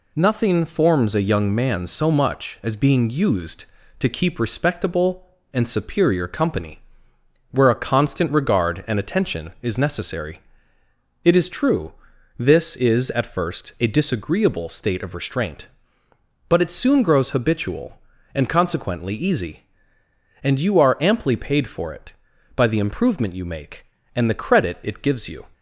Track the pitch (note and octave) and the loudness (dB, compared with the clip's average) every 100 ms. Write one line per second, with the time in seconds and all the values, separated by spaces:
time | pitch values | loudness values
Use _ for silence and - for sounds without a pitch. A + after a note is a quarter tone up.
0 | _ - F#3 A3 G#3+ E3+ D#3+ - E3 D#3 | _ 0 0 2 0 2 0 2 2 4
1 | A2 G#2 G2+ G#2 G2+ G#2 C3 F#2 F2 - | 2 2 2 2 2 0 0 -2 -2 0
2 | D#3 D3 C3 C#2+ - - A2+ G#2 C#3 C3 | 2 2 2 -2 -12 -8 -8 0 2 4
3 | A#2 C3 G3+ G2 E2 - - - - - | 2 0 0 0 -4 -14 -18 -20 -20 -4
4 | - - F3+ - A2+ - F3 F3+ F#3+ F3 | -4 0 -2 0 -4 0 -2 -2 -2 2
5 | F3+ F3+ _ _ _ B2+ B2+ - - - | 0 -2 _ _ _ -2 0 -2 -2 0
6 | E3+ F2+ F2+ - E3 G2+ D#2+ - - - | 2 2 -4 -2 -2 -2 -8 -18 -20 -20
7 | _ _ _ _ _ B2+ C3 A2+ - C3+ | _ _ _ _ _ 4 4 4 2 2
8 | D3 - E3+ D3 B2 G2 E2+ F2 G#2+ G#2 | 2 0 0 0 2 2 2 -4 -2 -2
9 | G2+ F#3 F#3+ E2+ D#2+ - B2 A2 C#3+ - | 0 -2 -2 -6 -10 -8 -6 0 0 -2
10 | - E2+ D#2 D#2+ _ _ _ _ _ _ | -4 -6 -10 -12 _ _ _ _ _ _
11 | _ _ E3+ F3+ - - C#4 A#2+ D#2+ - | _ _ 2 2 0 -2 0 0 -4 -18
12 | - - _ - B2 D#3+ - - B2 A#2 | -20 -20 _ -2 4 4 4 0 2 2
13 | B2+ A#2 - - E2+ - - - A#2 D3 | 0 -4 -4 -4 -4 -6 -10 -4 0 2
14 | D3 A2+ - F#3+ A3 - E2 - G#2 F#2 | 0 -2 -2 0 0 0 -6 -4 -4 -4
15 | F2+ F2 - B2+ G2 C#2+ - _ _ _ | -6 -8 -6 -4 -4 -8 -20 _ _ _
16 | _ _ _ _ _ E3+ E3+ - B3+ C#4+ | _ _ _ _ _ 2 2 0 2 4
17 | F#3 C#3+ B2 C3+ A#2+ D#3+ - D2+ B1+ - | 4 2 2 -2 -2 -2 -4 -8 -10 -16
18 | _ _ _ C#3 B2+ E3+ F3 C#3+ - F2 | _ _ _ -4 0 2 2 -2 -4 -6
19 | F2+ A2 F3+ D3 E2 - _ _ _ _ | -6 -4 -2 -2 -4 -10 _ _ _ _
20 | _ _ _ _ C#3 C3+ F3+ F#3+ C3+ B2 | _ _ _ _ -2 0 2 4 4 4
21 | E3 A3+ C#3 A2 - C#3+ - - E2 C#2+ | 2 2 0 -2 0 -2 -2 -8 -8 -10
22 | - _ _ _ _ - A#2+ G#2+ G#2 - | -18 _ _ _ _ 0 2 2 0 2
23 | B3 G3+ G#2+ F2+ F2 D#2+ D2 - _ _ | 0 2 -4 -4 -8 -8 -12 -20 _ _
24 | _ - A2+ G#2+ - A#3 F2 E2+ - - | _ -2 0 0 2 2 2 -4 -8 -4
25 | C#3 C3 - D2 - _ | -4 -4 -6 -12 -16 _